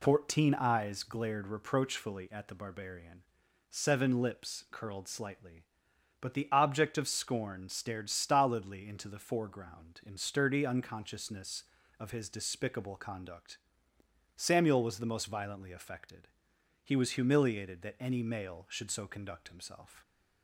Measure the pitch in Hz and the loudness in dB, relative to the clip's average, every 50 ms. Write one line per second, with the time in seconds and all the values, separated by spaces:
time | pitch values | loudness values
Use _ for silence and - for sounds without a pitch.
0 | - 143 143 147 - - - 151 156 147 139 - 131 123 117 113 104 104 101 - | 8 6 6 6 4 2 2 4 6 6 4 4 4 4 4 2 2 -2 -6 -8
1 | - - - 113 117 110 107 107 98 98 107 104 - - - 135 135 135 - - | -8 -8 -4 -4 -2 -2 -2 -4 -6 -6 -8 -8 -2 2 2 2 2 2 -2 -6
2 | - 110 98 95 92 92 107 104 101 - 104 85 104 98 87 98 98 92 92 87 | -6 -6 -8 -8 -10 -10 -12 -12 -12 -12 -12 -12 -12 -12 -10 -10 -10 -10 -10 -12
3 | 85 82 87 92 _ _ _ _ _ _ _ _ _ _ - - - 151 147 123 | -14 -18 -20 -20 _ _ _ _ _ _ _ _ _ _ -6 -2 4 4 4 6
4 | 135 131 127 120 123 120 107 - - - - - - _ - - 117 110 98 98 | 6 4 4 4 2 0 0 -4 -10 -10 -10 -12 -12 _ -12 -10 -8 -8 -8 -8
5 | 92 - - - 110 101 95 _ - 90 82 82 82 _ _ _ _ _ _ _ | -8 -10 -10 -8 -8 -10 -10 _ -18 -20 -20 -20 -20 _ _ _ _ _ _ _
6 | _ _ _ _ - 127 - 139 143 - 139 139 151 147 135 147 156 151 - 156 | _ _ _ _ -8 -4 -2 -2 0 4 6 6 6 6 6 4 2 4 2 -2
7 | 139 - - - - - 127 117 107 101 95 92 92 92 - - - 123 113 110 | 0 0 -2 -4 -2 0 -2 -2 -2 -4 -8 -10 -10 -8 -8 -6 -6 -4 -6 -6
8 | 107 98 - - - - 147 139 139 131 117 113 95 98 98 95 98 104 104 98 | -4 -4 -2 -2 2 6 6 6 8 6 4 0 -2 -6 -10 -10 -10 -12 -12 -12
9 | - 104 98 104 - - 127 117 107 104 95 101 98 95 82 82 80 82 82 - | -12 -12 -12 -12 -6 -4 -4 -4 -4 -6 -10 -12 -14 -14 -16 -18 -18 -20 -20 -18
10 | - 104 98 92 - - - 143 139 135 135 143 143 127 123 127 120 - - 110 | -16 -14 -10 -6 -6 -2 2 2 4 4 4 2 2 2 0 0 -2 -2 -8 -8
11 | 104 - 107 101 - - 110 95 92 - - - - _ _ _ _ _ _ _ | -6 -8 -10 -10 -8 -8 -8 -8 -8 -8 -10 -10 -10 _ _ _ _ _ _ _
12 | 110 104 123 117 104 92 - 110 - - - - 139 127 - 117 92 101 98 - | -10 -8 -6 -8 -8 -8 -8 -6 -4 -6 -2 -2 -2 -2 -2 -4 -6 -6 -10 -10
13 | - 104 98 92 92 87 85 85 _ - - _ _ _ _ _ _ _ _ _ | -8 -8 -8 -8 -10 -12 -14 -16 _ -20 -20 _ _ _ _ _ _ _ _ _
14 | _ _ _ _ _ _ _ - - - 170 175 175 156 139 127 117 117 101 101 | _ _ _ _ _ _ _ -4 2 6 6 6 8 8 6 6 4 2 -2 -2
15 | 120 113 113 107 - - 110 104 101 101 104 98 95 92 87 87 - - 92 - | -2 -2 -2 -2 -4 -4 -4 -4 -4 -6 -8 -10 -12 -12 -12 -14 -12 -14 -14 -14
16 | - - 92 90 - _ _ _ _ _ _ _ _ _ _ _ _ - 143 131 | -14 -20 -20 -20 -20 _ _ _ _ _ _ _ _ _ _ _ _ 0 2 4
17 | 127 120 - - 127 123 143 147 139 123 110 104 98 92 92 87 90 107 - _ | 4 2 2 2 4 8 8 8 8 6 4 0 -4 -8 -10 -10 -10 -12 -10 _
18 | 127 127 127 123 117 113 117 110 98 95 87 82 - _ - - 117 101 - - | -4 -2 0 0 0 0 -2 -2 -4 -6 -8 -10 -12 _ -10 -8 -6 -6 -4 -6
19 | 104 95 - 104 101 98 92 - _ - 87 87 - - 92 - - - - - | -6 -8 -8 -10 -10 -10 -10 -12 _ -18 -16 -16 -14 -14 -16 -16 -18 -20 -20 -20
20 | - _ _ _ _ _ _ _ | -20 _ _ _ _ _ _ _